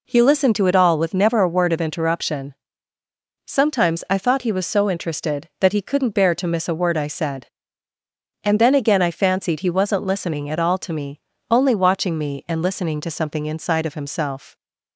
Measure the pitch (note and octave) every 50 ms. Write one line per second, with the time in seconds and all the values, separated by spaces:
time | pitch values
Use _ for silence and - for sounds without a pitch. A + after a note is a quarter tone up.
0 | _ _ - A#3+ A#3+ C4 D4+ - - B3 G#3 - G3 F#3 F3+ F#3+ F#3 F3 E3 D3+
1 | E3 E3 - F#3 G3 G#3+ A#3+ A3+ F#3+ F3 E3 F3+ F3+ F3 E3+ D#3 E3 D#3 - F3
2 | D#3+ D#3+ E3+ E3 - - D#3 C#3 C3+ C#3+ C3+ _ _ _ _ _ _ _ _ _
3 | _ _ _ _ _ _ _ _ _ - - - C#4+ D4+ - B3+ G3+ E3+ E3 E3
4 | - - F#3+ G3 - B3 C4 C4 - A#3 G3 F#3 F3+ - - G#3 G#3 G#3 F3+ E3+
5 | - E3+ D3+ - - D#3+ D3 C#3+ - _ _ _ - F#3 G3 G#3 - - - C#4
6 | C4+ A#3 - G3+ G3 F3+ E3+ - - E3+ E3 D#3+ - - E3 D#3+ F3+ E3+ E3 D#3+
7 | D3 D3 - - D#3+ C#3+ C3+ C#3 - _ _ _ _ _ _ _ _ _ _ _
8 | _ _ _ _ _ _ _ _ _ G#3 G#3 G3+ A3+ B3+ C#4+ C#4 G#3 A3+ G#3 F#3+
9 | F3+ F3 - - G3 F#3 F#3 F#3+ - - D#3+ - F#3+ F3+ E3+ F#3 G3+ G3+ G#3+ F3+
10 | - F#3+ F#3+ F#3+ - E3+ D#3 D3 C#3+ C#3+ D#3 D#3+ E3 F3 F#3 F#3 - - E3 D#3
11 | C#3+ C#3 C#3+ _ _ _ _ _ _ _ A3+ B3 C#4 C#4 A#3 F#3+ F3+ F3+ F#3+ -
12 | - F3+ E3 D#3 D3+ C#3+ C#3 C#3 _ - E3 D#3+ D#3+ F#3 F#3 - F3+ E3 D#3 D3+
13 | - E3 - - D#3+ D3 - D#3 D3+ D3+ D#3 D#3+ - - E3 D#3+ D#3+ D#3 - D#3
14 | C#3+ C#3+ - - D3+ C#3 C3+ C3+ - - _ _ _ _ _ _ _ _ _